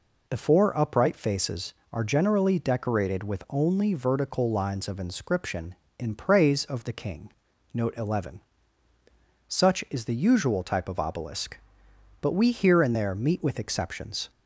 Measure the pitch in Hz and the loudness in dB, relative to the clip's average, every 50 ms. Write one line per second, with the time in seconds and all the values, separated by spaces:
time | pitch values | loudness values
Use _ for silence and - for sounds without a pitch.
0 | _ _ _ _ _ _ - - - - 151 180 208 196 - 139 151 - - 123 | _ _ _ _ _ _ -8 -4 2 4 6 6 6 4 2 0 -2 2 4 4
1 | 123 - - - - 110 101 95 - - 98 90 - - - _ _ _ - 113 | 4 4 2 -2 -2 -2 0 0 -2 -4 -4 -6 -8 -10 -14 _ _ _ -4 -4
2 | 110 104 139 143 185 208 214 202 190 190 190 170 - 135 127 123 - 123 117 107 | -2 0 2 2 2 2 2 2 2 2 2 0 2 0 0 0 0 0 2 2
3 | 101 92 95 95 107 104 101 92 - - - 139 151 170 185 196 202 208 190 139 | 2 2 0 -2 -2 -4 -6 -6 -6 -6 -2 0 2 2 2 2 2 0 0 0
4 | 123 127 131 135 139 - - - 123 117 110 101 95 98 98 98 - - 95 95 | 0 0 0 0 -2 -2 0 -2 0 2 2 0 0 0 -2 -4 -6 -6 -6 -6
5 | 92 87 - - - - 175 175 - - - 85 82 87 95 _ _ _ _ - | -6 -6 -6 -10 -4 -2 -2 -2 -2 -6 -8 -6 -8 -8 -14 _ _ _ _ -6
6 | 123 113 104 - - - 202 202 165 143 139 139 - - 139 117 - - - - | -6 -6 -6 -4 2 4 4 6 6 4 4 2 -2 -4 -6 -6 -6 -8 -8 -6
7 | - 104 82 - - - _ _ _ _ _ _ _ _ - 117 117 113 - 117 | -8 -10 -10 -10 -14 -18 _ _ _ _ _ _ _ _ -4 -2 -2 -2 -2 -4
8 | 113 104 107 104 85 69 87 92 _ _ _ _ _ _ _ _ _ _ _ _ | -4 -2 -2 -2 -2 -6 -14 -16 _ _ _ _ _ _ _ _ _ _ _ _
9 | _ _ _ _ _ _ _ _ _ _ - - 185 190 185 - - _ - 127 | _ _ _ _ _ _ _ _ _ _ 0 2 4 4 2 2 -6 _ -8 -6
10 | - - 117 120 156 226 254 220 156 131 107 92 90 - - 92 87 - 90 - | -4 -4 -2 0 4 4 4 4 4 2 0 0 -2 0 -2 -2 -2 -2 -4 -4
11 | 78 80 - 85 78 76 69 - - - - - - _ _ _ _ _ - _ | -4 -4 -6 -8 -10 -8 -8 -8 -8 -8 -12 -20 -20 _ _ _ _ _ -20 _
12 | _ - - _ - 147 165 185 226 247 233 - - 185 175 175 151 123 117 113 | _ -20 -16 _ -4 -2 2 2 2 2 2 2 4 6 6 6 6 4 2 0
13 | 104 98 95 101 117 151 180 - - 139 - - 110 - - - 87 - - - | 0 0 -2 0 0 0 0 0 -2 -4 -2 -2 -6 -4 -2 -4 -4 -4 -6 -12
14 | - - - - - - _ _ _ | -10 -8 -8 -8 -8 -8 _ _ _